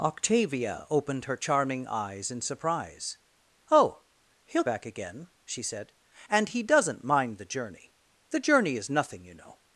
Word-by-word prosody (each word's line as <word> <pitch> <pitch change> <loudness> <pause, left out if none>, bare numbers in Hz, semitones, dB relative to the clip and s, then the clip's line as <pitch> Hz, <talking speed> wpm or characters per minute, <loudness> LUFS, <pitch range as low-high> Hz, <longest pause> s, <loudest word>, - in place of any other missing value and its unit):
Octavia 155 - 0
opened 140 -3 -1
her 130 -1 -3
charming 135 -3 0
eyes 100 +1 -4
in 120 -1 -8
surprise. 160 +7 -4 0.5
"Oh, 310 -1 +6 0.4
he'll 335 +1 +1
back - - -2
again!" - - -11 0.2
she - - -6
said. - - -6 0.3
"And 210 -1 +3
he 240 -1 -2
doesn't 295 +5 +4
mind 130 -5 +2
the 105 - -14
journey. - - -8 0.4
The 315 - +1
journey 270 - +5
is 105 -4 -6
nothing, 140 -10 -1
you 90 -1 -20
know." 80 - -22
140 Hz, 155 wpm, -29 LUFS, -, 0.5 s, Oh